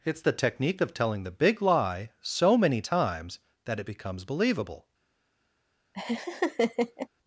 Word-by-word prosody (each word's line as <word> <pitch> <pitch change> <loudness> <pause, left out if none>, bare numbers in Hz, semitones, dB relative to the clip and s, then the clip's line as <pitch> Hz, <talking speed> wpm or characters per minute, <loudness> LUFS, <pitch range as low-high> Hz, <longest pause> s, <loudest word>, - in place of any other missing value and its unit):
It's 160 0 -3
the - - +3
technique 135 - -1
of 175 - 0
telling 110 -4 -1
the 90 -1 -11
"big 215 - +4
lie" 110 - +2
so 190 +8 +4
many 155 - +3
times 90 - -2 0.2
that 110 -3 -4
it 100 - -10
becomes 95 -3 -10
believable. 215 - -2
125 Hz, 125 wpm, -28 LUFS, -, 0.2 s, big